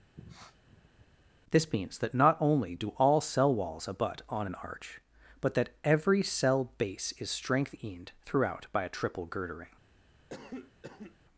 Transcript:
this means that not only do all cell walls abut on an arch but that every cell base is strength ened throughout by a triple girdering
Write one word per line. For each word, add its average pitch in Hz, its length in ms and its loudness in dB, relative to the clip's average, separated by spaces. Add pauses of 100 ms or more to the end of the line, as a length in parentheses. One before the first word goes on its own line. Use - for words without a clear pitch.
(1500)
this 160 220 4
means 95 260 -4
that 117 180 -2
not 147 260 6
only 139 340 2
do 104 220 -4
all 143 240 6
cell 135 320 2
walls 85 340 -4
abut 98 420 -4
on 107 180 -4
an 92 100 -6
arch - 460 -14 (400)
but 131 140 0
that 123 160 2 (120)
every 170 400 4
cell 131 560 2
base 101 400 -4
is 104 120 -6
strength - 520 0
ened 90 280 -10 (160)
throughout 107 460 0
by 98 120 0
a 90 60 -6
triple 95 360 -4
girdering 85 440 -8 (1700)